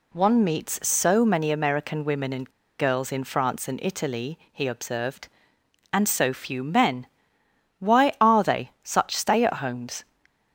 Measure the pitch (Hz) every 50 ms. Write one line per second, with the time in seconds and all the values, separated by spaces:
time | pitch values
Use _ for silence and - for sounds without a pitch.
0 | _ _ - 170 185 208 240 233 214 175 156 - - - - - - - - -
1 | - 170 190 226 240 220 185 160 156 151 151 151 151 143 143 147 - - 156 156
2 | 147 147 147 143 139 131 135 127 131 _ _ _ _ _ _ - 147 135 127 127
3 | 135 - 139 135 131 - - 147 131 127 - - - - 131 - - 190 - -
4 | 160 143 123 117 120 139 160 _ _ _ _ - 143 127 117 _ - - 123 117
5 | 120 131 - - - _ _ _ _ _ _ _ _ _ _ _ _ _ - 196
6 | 208 - - - 147 131 131 - - - 139 127 127 147 170 240 254 175 131 127
7 | 123 _ _ _ _ _ _ _ _ _ _ _ _ _ _ _ 185 202 226 254
8 | 277 285 - _ 220 226 226 214 190 151 123 123 127 - _ _ _ - - -
9 | - - - - - - 208 226 240 - - - 139 127 123 123 120 123 - -
10 | - _ _ _ _ _ _ _ _ _